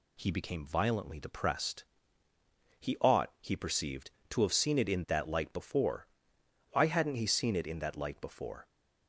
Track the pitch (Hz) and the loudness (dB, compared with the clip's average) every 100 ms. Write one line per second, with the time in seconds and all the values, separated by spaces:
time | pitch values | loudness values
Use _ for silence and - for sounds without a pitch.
0 | _ - 104 87 - 85 73 80 110 110 | _ -4 -2 -2 -4 -8 -2 0 2 0
1 | 76 78 - - 85 69 - - - _ | -4 -10 -10 -2 -2 0 -6 -8 -16 _
2 | _ _ _ _ _ _ _ _ - - | _ _ _ _ _ _ _ _ -6 4
3 | 131 110 58 _ - - 82 - 76 67 | 6 6 2 _ -4 -4 -2 -2 -4 -6
4 | - _ _ - 98 - 151 143 104 92 | -12 _ _ 0 2 2 2 2 2 0
5 | 82 78 76 80 78 87 - 143 101 57 | 0 0 0 -2 -2 -6 -2 2 2 -2
6 | - _ _ _ _ _ _ - 156 160 | -10 _ _ _ _ _ _ 2 4 4
7 | 151 127 110 - 120 95 78 80 78 71 | 0 0 0 2 2 0 -2 -4 -4 -2
8 | 73 - - - 62 53 - _ _ _ | -4 -4 -10 -8 -8 -8 -16 _ _ _